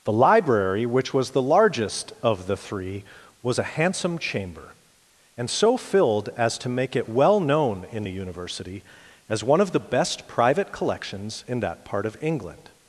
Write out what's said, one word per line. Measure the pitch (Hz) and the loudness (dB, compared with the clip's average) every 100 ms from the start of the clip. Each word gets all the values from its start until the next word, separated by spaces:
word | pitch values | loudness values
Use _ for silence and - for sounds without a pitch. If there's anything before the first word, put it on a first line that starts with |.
The | - | 0
library, | 107 143 226 165 110 95 98 120 | 4 6 6 4 2 2 0 2
which | 127 127 | 0 2
was | 135 131 | 0 2
the | 139 | 0
largest | 131 175 220 120 101 - - - | 4 6 6 2 -4 -6 -12 -2
of | 120 98 92 | 0 0 -2
the | 98 | -6
three, | - 101 92 98 - - - _ | -4 -8 -6 -8 -12 -20 -20 _
was | 123 120 | -4 -2
a | 107 - | -4 -2
handsome | 170 190 180 170 | -2 0 -4 -4
chamber, | - 117 95 78 73 - _ _ _ _ _ - | -6 -6 -8 -12 -18 -20 _ _ _ _ _ -10
and | 120 | -6
so | - 220 247 | 2 2 2
filled | - 196 147 104 101 | 0 4 4 2 -2
as | - 117 - | 0 0 0
to | 127 | -4
make | 123 131 | -4 -2
it | 127 110 | -2 0
well | 113 156 208 | 4 6 4
known | 147 151 135 98 90 | 4 2 2 -2 -8
in | 110 | -8
the | 101 | -8
University | 92 92 87 87 - 90 101 - - - _ - | -8 -8 -10 -12 -10 -12 -14 -16 -20 -20 _ -6
as | 107 | -4
one | 110 156 | 2 2
of | 196 | 4
the | 151 | 0
best | - 127 175 - - | 0 -2 0 -4 -6
private | - 120 156 196 | 2 4 4 -2
collections | - 160 90 - 98 104 - - | -4 -4 -4 -8 -10 -10 -12 -8
in | 123 | -4
that | 98 - | -4 -6
part | - 101 | -6 -4
of | 107 - | -4 -6
England. | 156 156 85 - - _ | -4 -4 -8 -16 -20 _